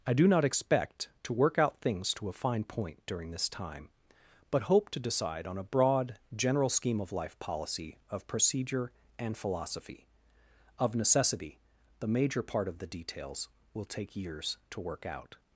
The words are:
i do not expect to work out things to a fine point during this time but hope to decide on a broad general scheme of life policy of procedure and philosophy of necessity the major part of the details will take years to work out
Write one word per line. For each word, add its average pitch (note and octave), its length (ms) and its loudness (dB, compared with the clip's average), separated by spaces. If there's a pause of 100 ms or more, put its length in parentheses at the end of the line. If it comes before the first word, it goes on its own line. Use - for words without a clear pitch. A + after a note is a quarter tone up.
i B2+ 80 2
do D3+ 140 8
not F3+ 160 6
expect - 680 0 (140)
to - 100 -6
work C3+ 260 4
out D3+ 200 2
things F#2+ 360 -2
to G#2+ 120 -6
a F2+ 60 -4
fine A#2 300 -2
point - 420 -6
during E2+ 240 -6
this E2+ 180 -4
time D2+ 420 -8 (600)
but C#3 140 2
hope G#3 260 4
to - 100 -8
decide F2 460 -2
on F#2 140 -4
a F#2+ 40 -6
broad C3 540 2 (180)
general C3 340 2
scheme A#2 300 0
of G2 140 -4
life E2 240 -4
policy D#2 600 -6 (120)
of G2+ 160 -6
procedure B2+ 680 0 (280)
and A2+ 180 -4
philosophy E2+ 720 -4 (720)
of A#2 160 0
necessity G#2 640 2 (400)
the A2+ 80 -4
major B2+ 340 2
part G#2+ 260 -2
of E2+ 120 -8
the F#2 80 -8
details D2+ 640 -10 (260)
will G#2 100 -6
take - 300 -8
years E2+ 420 -6 (140)
to G#2+ 100 -8
work F2 240 -8
out C#2 320 -10 (180)